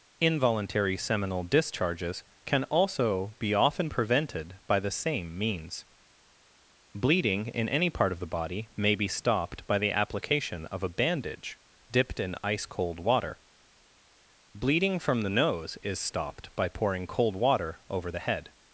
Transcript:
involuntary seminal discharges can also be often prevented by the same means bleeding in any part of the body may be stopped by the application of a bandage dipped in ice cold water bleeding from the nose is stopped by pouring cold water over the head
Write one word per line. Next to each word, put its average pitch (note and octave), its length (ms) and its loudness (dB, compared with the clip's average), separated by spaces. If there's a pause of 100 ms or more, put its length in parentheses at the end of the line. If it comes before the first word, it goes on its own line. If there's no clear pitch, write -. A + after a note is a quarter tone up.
(180)
involuntary A2 760 2
seminal F#2+ 460 0
discharges F2+ 800 0 (220)
can C3 200 2
also A2 720 2
be G#2 160 0
often C#3+ 380 4
prevented A2 680 0 (100)
by G2+ 140 4
the G2 120 -2
same F2+ 460 -4
means F#2 460 -4 (1120)
bleeding A2 520 2
in A#2 200 -2
any E3+ 220 0
part F#2+ 240 0
of E2+ 60 -6
the F2 140 -6
body F2 440 -4
may G#2 180 4
be G2+ 140 -2
stopped - 580 -2
by G#2 100 2
the G2+ 140 0
application G2+ 760 -2
of F#2+ 160 -4
a F#2 60 -2
bandage A2+ 680 -4 (320)
dipped B2 280 2
in F#2 240 -2
ice G#2 220 -2
cold E2+ 340 -4
water G2+ 400 0 (1160)
bleeding E3 440 2
from B2 220 2
the G2+ 80 0
nose G2+ 540 0
is G2 160 -4
stopped - 560 -6
by F#2 140 0
pouring F#2 360 -2
cold G#2+ 300 0
water G2+ 540 0
over F2+ 200 -4
the - 140 -6
head F2 300 -4 (200)